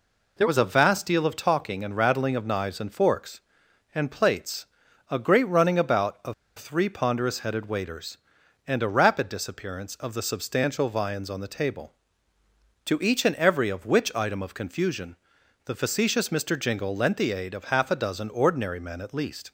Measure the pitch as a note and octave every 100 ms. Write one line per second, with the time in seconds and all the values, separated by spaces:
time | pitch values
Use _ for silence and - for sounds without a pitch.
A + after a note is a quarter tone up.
0 | _ _ _ _ G3+ C3 G#2 C3+ D#3 G3
1 | - E3+ D#3 - - D#3 - G2 G2+ G2+
2 | A2+ C3 C3+ B2+ A2 G2+ G2 F#2+ G#2 -
3 | F#3+ G#2 - - _ _ _ _ _ D#3
4 | D3 - G#3 F#2 - - - _ _ _
5 | _ C3+ A#2 G#3+ A#3 F3 E3+ F3 D3 A2
6 | G2+ - - A#2 _ - - D3+ G3+ -
7 | B2+ A#2+ B2 - A2+ A2 G#2 G#2+ F2+ E2
8 | - - _ _ _ _ - B2+ A2 G#2+
9 | F#3+ A3 A2 G2+ - F#2+ G2+ F2+ G2 -
10 | B2+ A2+ - G2+ - B2+ C#3+ C#3+ C3+ A2
11 | G2+ G2+ G2 F#2+ G2 - D3 G2+ D2 _
12 | _ _ _ _ _ _ _ _ - D3+
13 | G3 A#3+ A3 C#3 E3+ E3 A2 F#2+ G#2+ G3
14 | - A#2 G#2+ G2 F#2+ - G2 - F#3 B2
15 | F2 F2 _ _ _ _ - A#2+ B2+ -
16 | A3 A#3+ F#3+ D#3+ - D#3 B2+ G#2 G2 G2
17 | C3 G#3 D#3 F#2+ F#2 G2 - C3 B2+ D3+
18 | G#2+ F#2 G#2+ A2+ D3 D#3 G2+ F2 F2 E2+
19 | G2+ C#3 C#3 - -